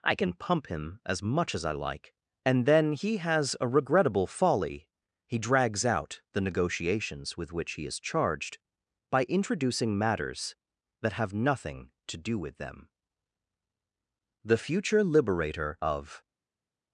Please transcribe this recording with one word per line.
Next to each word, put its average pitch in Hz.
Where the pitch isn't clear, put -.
I -
can 90
pump -
him 80
as 92
much 131
as 80
I 78
like. 71
And 127
then 151
he 208
has 160
a 127
regrettable 127
folly, 90
he 120
drags 113
out 87
the 101
negotiations 87
with 80
which 82
he 78
is -
charged 95
by 131
introducing 131
matters 98
that 110
have 101
nothing 101
to 85
do 107
with 71
them." 69
The 110
future 208
liberator 85
of 73